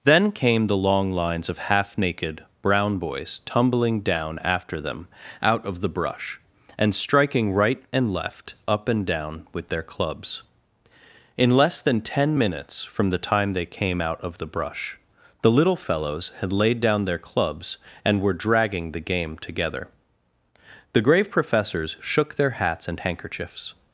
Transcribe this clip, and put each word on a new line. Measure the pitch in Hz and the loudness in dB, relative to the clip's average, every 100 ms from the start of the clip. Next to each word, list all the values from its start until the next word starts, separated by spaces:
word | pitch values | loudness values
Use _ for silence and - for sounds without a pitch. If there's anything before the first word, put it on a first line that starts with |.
Then | 139 160 208 | 8 6 6
came | 202 127 113 | 2 2 4
the | 107 98 | 2 2
long | 95 98 95 | 4 2 2
lines | 92 85 85 82 | 0 -2 -2 -4
of | 87 | -6
half | - 101 101 - | 0 0 0 -2
naked | 92 82 82 78 - _ | -2 -2 -8 -8 -18 _
brown | 98 101 104 98 | 0 2 0 -2
boys | 82 67 90 - | -4 -6 -8 -8
tumbling | - 120 123 120 120 110 | -2 2 2 2 0 0
down | 101 82 80 80 | 0 -2 -4 -4
after | 87 90 - 80 | -2 -2 -4 -8
them | 73 73 87 - - - | -6 -8 -14 -20 -20 -2
out | 110 113 | 0 0
of | 101 87 | -2 -4
the | 92 | -4
brush, | 87 78 - - - _ _ - | -2 -4 -6 -12 -14 _ _ -20
and | - 107 | 0 0
striking | - - 143 143 131 107 | 2 2 2 4 0 2
right | 98 107 131 _ | 2 2 0 _
and | 131 120 | -2 0
left, | 90 82 - - - - | -2 -4 -10 -20 -12 -2
up | 104 - | -2 0
and | 110 | 0
down, | 92 82 76 80 - | 0 -2 -4 -10 -8
with | 87 80 | -10 -6
their | 82 | -6
clubs. | - - 82 73 - - - _ _ _ _ _ - - _ - | -6 -6 -6 -4 -10 -10 -14 _ _ _ _ _ -20 -20 _ 2
In | 123 | 4
less | 127 156 - | 6 4 2
than | 147 117 | 0 0
ten | - 139 143 151 | 0 0 0 2
minutes | 107 76 71 - | 0 -2 -8 -12
from | - - 98 | -8 0 0
the | 87 | 0
time | - 104 101 | 0 0 2
they | 92 85 | -2 -4
came | - 98 90 | -2 -2 0
out | 80 80 | -2 -4
of | 90 85 | -8 -8
the | - | -8
brush, | 95 73 - - - _ _ _ _ | -6 -6 -8 -12 -14 _ _ _ _
the | 113 | 4
little | 120 175 180 | 6 4 0
fellows | - 80 76 76 - - | -2 -2 -2 -4 -6 -6
had | 95 | -2
laid | 98 107 120 | 2 2 2
down | 110 104 | 2 2
their | 95 85 | 0 -4
clubs | - - 85 78 85 - - - 101 | -4 -2 -2 -4 -10 -12 -16 -4 0
and | 104 | 2
were | 98 | 2
dragging | 87 104 113 110 95 82 | 0 2 2 2 -2 -6
the | 80 | -8
game | 78 90 80 78 | -4 -4 -4 -8
together. | - 82 80 - - _ _ _ _ _ _ _ - - _ | -10 -4 -4 -6 -12 _ _ _ _ _ _ _ -20 -20 _
The | 117 | 2
grave | 110 170 208 | 4 4 4
professors | - - 113 98 87 80 - | -2 2 0 0 -4 -4 -8
shook | - - 151 - | -2 0 0 0
their | 139 | -2
hats | 117 92 78 - | 0 -2 -2 -6
and | 85 | -4
handkerchiefs | 92 85 - - 85 - - - _ | -4 -6 -10 -10 -12 -10 -12 -12 _